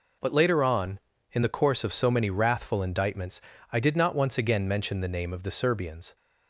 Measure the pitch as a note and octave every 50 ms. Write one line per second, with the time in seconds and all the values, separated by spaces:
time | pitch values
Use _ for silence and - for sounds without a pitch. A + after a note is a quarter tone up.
0 | _ _ _ _ - C3 C3 D3 E3 F3 F3 D3+ C3+ C3 B2 G#2 F#2 F#2 G2 -
1 | _ _ _ _ _ _ - A#2+ A2+ A2+ - - D3 C#3+ B2+ - - G2+ - -
2 | - B2 B2 A#2+ A2+ G2+ F#2 G2 A2 A#2 A#2+ A#2+ - - A#2 G2+ F#2+ F#2 F2+ F#2+
3 | G2 G#2 - G2+ F2+ F2+ - - - - - - - _ - A#2+ A2+ D3 D3 E3
4 | E3 F3 D3 C#3+ C#3 C3 - - A#2 A2+ A2+ G2+ G2 F#2+ G2+ G2 F#2 - G2+ F#2+
5 | F#2 F2+ F2+ F2 F2 E2+ F2+ F2+ F2+ G2 - - - B2+ A#2+ G2+ F#2 D#2+ D#2 E2
6 | - - - _ _ _ _ _ _